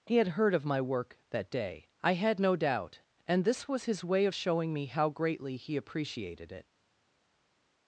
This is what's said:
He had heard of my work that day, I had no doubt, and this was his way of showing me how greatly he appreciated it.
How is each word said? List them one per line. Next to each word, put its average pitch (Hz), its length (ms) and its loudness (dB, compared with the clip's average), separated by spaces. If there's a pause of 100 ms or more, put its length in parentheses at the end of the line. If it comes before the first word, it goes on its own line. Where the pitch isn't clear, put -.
He 233 80 2
had 226 140 6
heard 185 260 4
of 143 100 0
my 139 160 2
work 127 380 -2 (100)
that 107 220 -4
day, 95 360 -6 (140)
I 175 120 4
had 196 260 0
no 190 160 4
doubt, 131 460 -2 (260)
and 180 180 4
this 240 220 0
was 262 160 -4
his 220 200 -2
way 190 220 2
of 190 100 0
showing 165 400 0
me 143 120 -4
how 151 240 0
greatly 147 480 -4
he 151 180 -8
appreciated 95 800 -6
it. 92 140 -14 (1200)